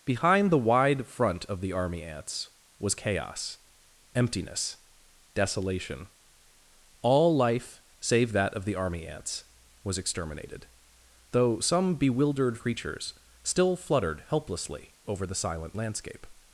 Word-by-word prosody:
Behind 180 +10 +5
the 160 - +7
wide 130 +2 +5
front 105 -8 -1
of 100 -2 -6
the 95 -1 -3
army 90 -2 -3
ants 75 -4 -7 0.3
was - - +1
chaos. - - -4 0.6
Emptiness. 125 -1 0 0.6
Desolation. 95 -2 -2 1.0
All 145 +7 +7
life 120 -2 +1 0.2
save 120 -1 +3
that 100 0 +2
of 105 -4 -6
the 105 - -1
army 90 -3 -4
ants 75 -1 -7 0.4
was 95 -1 -2
exterminated, 85 -5 -5 0.7
though 120 -2 +4
some 180 +1 +3
bewildered 135 -3 +2
creatures 115 0 -5 0.3
still 180 - +4
fluttered 135 - 0
helplessly 155 0 -4
over 100 -2 -4
the 95 0 -6
silent 80 +1 -4
landscape. 110 -1 -6
115 Hz, 120 wpm, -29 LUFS, 95-135 Hz, 1.0 s, the